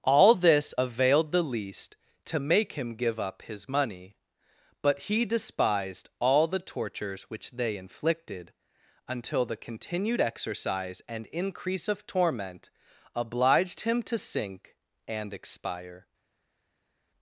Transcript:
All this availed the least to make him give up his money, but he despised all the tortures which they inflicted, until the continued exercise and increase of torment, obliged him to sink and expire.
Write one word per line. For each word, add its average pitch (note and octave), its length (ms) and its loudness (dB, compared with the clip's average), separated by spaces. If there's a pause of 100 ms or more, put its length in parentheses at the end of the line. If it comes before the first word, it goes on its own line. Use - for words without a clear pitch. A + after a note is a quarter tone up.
All D#3 300 8
this E3 460 6
availed C3 560 2
the F3 100 2
least A2 540 -4 (300)
to D#3 140 -2
make E3+ 340 0
him A#2+ 220 -6
give A2+ 220 -2
up G2 240 -6
his G#2 260 -10
money, G#2 480 -4 (680)
but C#3+ 220 2
he A3 200 0
despised A2 880 -2 (100)
all C#3 280 4
the F3+ 120 -2
tortures G#2 640 -6
which - 280 -10
they A#2 260 -2
inflicted, F#2+ 760 -4 (560)
until B2+ 380 0
the A2 100 -4
continued F#3 640 -4
exercise G2 880 -4
and A2+ 200 -8
increase F#3 600 -4
of G#3 180 -4
torment, A#2+ 640 -2 (440)
obliged B2+ 680 2
him A#3 200 -2
to A#3 160 -2
sink G2+ 580 -2 (320)
and G#2+ 240 -6
expire. F2+ 760 -8 (1120)